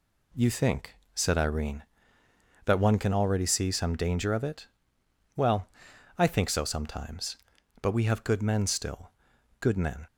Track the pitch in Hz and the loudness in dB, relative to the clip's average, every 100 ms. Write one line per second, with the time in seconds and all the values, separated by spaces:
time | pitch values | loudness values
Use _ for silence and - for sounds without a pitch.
0 | _ _ _ - 120 - 131 69 - - | _ _ _ 0 2 4 0 0 -6 -20
1 | _ - - 82 76 78 73 73 - _ | _ -4 0 2 2 0 -2 -6 -14 _
2 | _ _ _ _ _ _ - 95 104 104 | _ _ _ _ _ _ 0 4 4 4
3 | 101 98 98 98 90 - 92 - 85 82 | 2 2 2 2 0 0 -2 0 -2 0
4 | 85 87 101 110 139 156 - _ _ _ | 0 0 0 -2 -4 -8 -18 _ _ _
5 | _ _ _ - 131 104 92 _ - - | _ _ _ 0 2 2 -2 _ -20 -20
6 | - - 175 - 85 - 73 78 76 - | -18 0 2 2 0 -2 -2 -4 -6 -8
7 | 73 76 - - _ _ _ _ 104 113 | -12 -10 -10 -12 _ _ _ _ -2 0
8 | 110 110 - 104 107 107 101 - 76 - | 0 0 0 0 2 0 0 -2 -6 -10
9 | - _ _ _ _ _ 131 98 80 69 | -16 _ _ _ _ _ 0 2 -2 -4
10 | 78 | -14